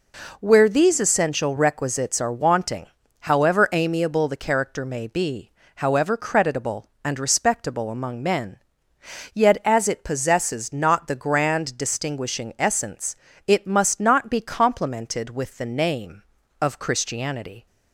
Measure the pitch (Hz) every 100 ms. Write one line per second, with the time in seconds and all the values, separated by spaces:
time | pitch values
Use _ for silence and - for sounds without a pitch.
0 | _ - - - 202 220 220 226 359 320
1 | 196 - 160 147 147 139 151 - 131 127
2 | 123 - 120 120 156 175 - 98 82 _
3 | _ _ - 147 151 185 208 170 165 165
4 | 165 156 151 135 - 135 131 - 131 123
5 | 113 170 175 120 - _ _ - 139 139
6 | 156 226 - 226 165 139 120 107 _ _
7 | 143 135 135 - 233 240 143 123 110 120
8 | 127 120 151 170 107 - _ _ _ _
9 | - - - 208 214 208 214 226 208 -
10 | - 143 143 175 - 120 110 139 156 170
11 | - 131 147 147 156 160 151 123 139 -
12 | 156 143 127 - 113 - 165 - 107 -
13 | - - _ _ - 202 - 202 196 -
14 | 214 262 226 233 - - 233 247 147 120
15 | 113 120 113 120 131 - 120 123 170 135
16 | 95 98 _ _ _ _ 147 - - 123
17 | - 117 135 135 101 107 _ _ _